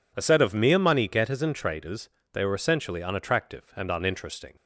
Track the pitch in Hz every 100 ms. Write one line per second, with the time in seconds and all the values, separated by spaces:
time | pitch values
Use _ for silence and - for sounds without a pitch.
0 | _ - 139 156 117 107 120 185 180 143
1 | 104 113 110 131 156 - 90 78 78 107
2 | - _ _ 101 98 98 - 160 - 87
3 | 87 98 - 120 - - _ - 92 85
4 | 92 92 80 - 65 _